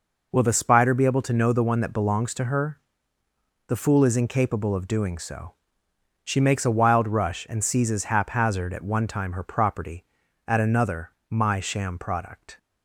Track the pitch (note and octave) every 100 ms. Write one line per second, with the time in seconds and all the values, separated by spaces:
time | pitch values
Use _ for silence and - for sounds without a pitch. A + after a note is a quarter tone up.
0 | _ _ _ B2 A#2 A2 - A#2+ A#2+ B2+
1 | C3 C3 B2 A#2 A#2 A#2+ A2+ A#2 A2 A2
2 | G#2 G#2 A#2+ - B2 C#3 D3 D3 _ _
3 | _ _ _ _ _ _ _ A#2+ - C#3+
4 | C3+ A#2 A#2+ C3+ B2+ A2+ G#2 F#2+ F#2 A2
5 | G2 E2+ - - F2 _ _ _ _ _
6 | _ _ - C#3 C3+ C3+ B2+ A2 A#2 A#2
7 | A2 G#2+ F2 F2 - A2 - B2+ A2+ G#2+
8 | - G#2+ G2 A#2+ A2+ F#2+ F2+ - G2 A2
9 | A2 G#2+ F#2+ F2+ F2 - G#2 - E2 E2+
10 | _ _ _ _ - A2+ A2 A#2 A2 E2
11 | F2+ _ _ A2 G#2+ G2 - G#2 F#2+ F2
12 | - F2 - - - - _ _